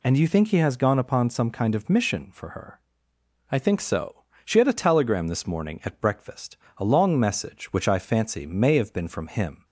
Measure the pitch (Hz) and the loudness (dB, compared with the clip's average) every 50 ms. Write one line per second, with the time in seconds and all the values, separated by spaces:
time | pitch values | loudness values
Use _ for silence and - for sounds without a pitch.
0 | - 127 131 139 160 165 - 202 214 214 202 175 160 147 127 123 135 131 135 131 | 2 2 4 4 4 4 4 2 2 4 2 2 2 2 0 2 2 2 2 2
1 | 123 - 135 127 120 120 - - 120 117 - - 120 110 107 107 101 - 185 240 | 0 0 0 0 0 0 0 -2 -2 -2 -2 -2 -2 0 0 -2 -2 0 0 0
2 | 233 - - 87 - 101 _ - - 87 - - - - - _ _ _ _ _ | 0 -2 -6 -6 -8 -14 _ -16 -16 -14 -14 -14 -16 -18 -20 _ _ _ _ _
3 | _ _ _ _ _ _ _ _ _ _ 139 135 - 202 202 190 - - 110 87 | _ _ _ _ _ _ _ _ _ _ -4 0 2 0 0 0 0 -2 -2 -2
4 | - - - _ _ _ _ _ _ - - 220 247 285 - - - 180 165 156 | -2 -6 -14 _ _ _ _ _ _ 2 4 4 4 4 0 0 2 2 4 4
5 | 139 113 104 90 82 82 85 - - - 85 82 78 76 78 - - - - _ | 2 2 0 0 0 -4 -4 -6 -6 -6 -6 -6 -6 -8 -10 -10 -10 -12 -8 _
6 | - 107 101 - _ - - - - - - _ _ _ _ - 95 104 131 160 | -2 -2 -2 -2 _ -20 -18 -18 -20 -20 -20 _ _ _ _ -4 0 2 4 4
7 | 196 190 165 131 113 104 98 - - - - _ - - - 92 - 107 98 92 | 4 4 2 2 2 0 0 -4 -8 -10 -14 _ -12 -4 -4 -2 0 0 0 0
8 | - - 117 113 110 110 - 82 71 73 87 98 117 139 156 139 110 - _ 90 | 0 -2 -2 -2 0 -2 -6 -10 -10 -8 -2 0 0 2 2 0 0 -2 _ -8
9 | 85 82 - 87 80 - - 117 98 80 67 - _ _ | -8 -6 -8 -10 -10 -8 -6 -6 -6 -6 -8 -16 _ _